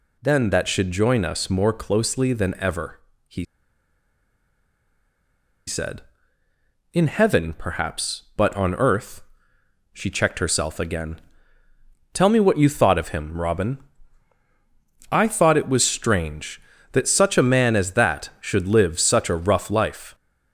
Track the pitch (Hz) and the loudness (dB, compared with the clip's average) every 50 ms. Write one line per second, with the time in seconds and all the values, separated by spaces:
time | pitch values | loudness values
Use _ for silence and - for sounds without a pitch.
0 | _ _ _ _ - 131 147 139 123 101 90 90 - - - - 95 92 87 95 | _ _ _ _ -2 0 2 2 2 2 2 0 0 0 -2 -2 -2 -2 0 0
1 | 107 120 127 117 90 80 82 - - - 95 92 98 110 110 - - - 98 110 | 2 2 2 0 0 -2 -4 -6 -4 -4 -2 0 0 0 0 -2 -4 -2 -2 0
2 | 113 - - 131 131 131 127 107 101 90 - - 95 92 80 85 76 - - _ | 0 -2 -2 -2 -2 -2 0 0 -2 -2 -2 -2 -4 -4 -4 -4 -10 -10 -14 _
3 | _ _ _ _ _ _ - 90 87 _ _ _ _ _ _ _ _ _ _ _ | _ _ _ _ _ _ -10 -10 -10 _ _ _ _ _ _ _ _ _ _ _
4 | _ _ _ _ _ _ _ _ _ _ _ _ _ _ _ _ _ _ _ _ | _ _ _ _ _ _ _ _ _ _ _ _ _ _ _ _ _ _ _ _
5 | _ _ _ _ _ _ _ _ _ _ _ _ _ - - - - - - - | _ _ _ _ _ _ _ _ _ _ _ _ _ -10 -8 -8 -8 -8 -10 -14
6 | - - _ _ _ _ _ _ _ _ _ _ _ _ _ _ _ _ _ 170 | -18 -20 _ _ _ _ _ _ _ _ _ _ _ _ _ _ _ _ _ 0
7 | 170 143 - - 220 220 143 95 82 80 78 - - 90 - - 82 78 - - | 0 0 2 0 0 2 2 0 0 -2 -10 -8 -10 -8 -6 -6 -6 -6 -6 -8
8 | - - - - _ _ _ - 104 95 - 98 95 90 92 - 131 131 95 104 | -8 -8 -10 -12 _ _ _ 0 0 0 0 0 -2 -2 0 0 2 2 0 0
9 | - - - - - - - _ _ _ _ _ _ _ _ _ _ _ _ - | -4 -10 -18 -20 -20 -20 -20 _ _ _ _ _ _ _ _ _ _ _ _ -8
10 | - 101 - - 107 101 - - 90 82 - - 80 78 - - 87 80 87 82 | -8 -6 -2 -2 -2 -2 -2 -4 -4 -2 -2 -4 -4 -6 -6 -8 -8 -6 -6 -6
11 | 80 80 80 - - _ _ _ _ _ _ _ _ _ _ _ - - - _ | -6 -8 -10 -12 -16 _ _ _ _ _ _ _ _ _ _ _ -20 -20 -20 _
12 | _ _ _ - 180 202 226 226 202 190 - 147 147 143 143 - 127 98 92 85 | _ _ _ 2 4 4 6 6 4 4 4 4 4 2 4 4 4 4 4 2
13 | 78 - - 80 76 78 82 82 85 85 82 85 92 113 135 135 - _ _ _ | 0 -4 -6 -6 -6 -6 -6 -4 -2 -2 -2 -2 -2 -4 -4 -8 -12 _ _ _
14 | - - _ _ _ _ _ _ _ _ _ _ _ _ _ _ _ _ _ _ | -20 -20 _ _ _ _ _ _ _ _ _ _ _ _ _ _ _ _ _ _
15 | - - - 165 214 220 - - 175 160 156 147 - - 131 123 - - - - | -10 -4 0 0 0 0 2 2 4 4 4 2 2 0 0 2 2 0 -2 -2
16 | - 117 107 90 82 78 76 76 - - - - - _ _ _ - _ - 175 | 0 0 2 2 0 -4 -8 -10 -12 -14 -14 -16 -20 _ _ _ -20 _ -2 -2
17 | - - - - 196 196 - 185 139 123 131 127 127 120 113 104 92 92 92 120 | 0 0 2 4 2 4 4 2 2 4 4 4 2 2 2 2 0 0 2 2
18 | 117 90 76 - - - - _ - - - 101 87 95 107 113 98 82 80 - | 2 2 0 -4 -10 -18 -18 _ -8 -2 -2 -2 0 4 4 4 4 4 0 -2
19 | - - 120 113 - - 87 85 85 98 98 87 - - 104 110 104 76 - - | 0 2 2 0 0 0 -4 -2 2 2 0 0 0 -2 0 0 0 -2 -4 -12
20 | - - - _ _ _ _ _ _ _ | -20 -20 -20 _ _ _ _ _ _ _